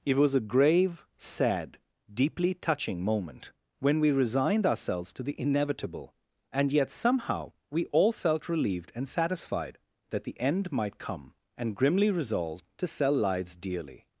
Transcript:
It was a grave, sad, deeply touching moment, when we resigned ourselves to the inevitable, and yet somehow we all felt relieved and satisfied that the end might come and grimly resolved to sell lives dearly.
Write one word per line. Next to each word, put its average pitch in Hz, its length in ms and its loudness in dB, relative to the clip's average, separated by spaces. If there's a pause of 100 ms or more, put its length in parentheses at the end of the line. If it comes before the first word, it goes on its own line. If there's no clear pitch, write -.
It 135 140 2
was 143 160 4
a 135 60 4
grave, 156 640 2 (120)
sad, 95 600 0 (340)
deeply 156 440 0
touching 101 480 -2
moment, 104 480 -2 (280)
when 143 200 2
we 151 120 4
resigned 135 540 2
ourselves 104 480 -2
to - 80 -8
the 127 180 -6
inevitable, 139 760 -2 (360)
and 139 200 2
yet 139 180 2
somehow 139 640 -2 (180)
we 165 220 0
all 185 200 4
felt 160 380 -2
relieved 107 460 -2
and 131 120 -4
satisfied 92 680 -4 (320)
that 107 140 -4
the - 160 -10
end 170 320 -2
might 110 260 -2
come 71 380 -10 (200)
and 117 200 -4
grimly 180 340 4
resolved 101 560 -2 (120)
to 175 100 -2
sell 143 260 0
lives 95 420 0
dearly. 87 520 -6 (120)